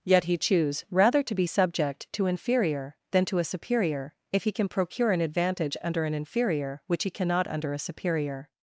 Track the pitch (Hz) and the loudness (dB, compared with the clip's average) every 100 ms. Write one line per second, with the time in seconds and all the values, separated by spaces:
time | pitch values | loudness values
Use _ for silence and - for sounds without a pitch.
0 | 180 185 165 175 - 180 151 143 - 180 | 4 2 4 -2 2 2 2 -2 -2 4
1 | 214 285 277 190 175 - 185 - 147 139 | 4 4 0 -2 0 2 0 0 -2 -4
2 | - - 185 180 - 254 180 143 135 _ | -10 -2 0 0 0 2 2 0 -6 _
3 | _ 190 190 180 165 170 - 240 175 143 | _ 0 2 0 -2 -6 -2 0 2 -2
4 | 139 _ _ 196 220 - 196 - 180 - | -6 _ _ -2 -2 -2 -2 0 -2 0
5 | 240 175 165 160 180 185 190 - 175 165 | 0 2 0 0 -2 0 -4 -2 -4 -2
6 | 156 151 151 233 240 151 139 135 - 175 | -2 -2 -2 -2 0 0 -2 -8 -4 -2
7 | 196 - 175 175 180 156 151 143 - 156 | -2 -2 0 0 -2 -4 -4 -6 -8 -6
8 | 180 160 147 135 143 _ | -2 -2 -2 -6 -12 _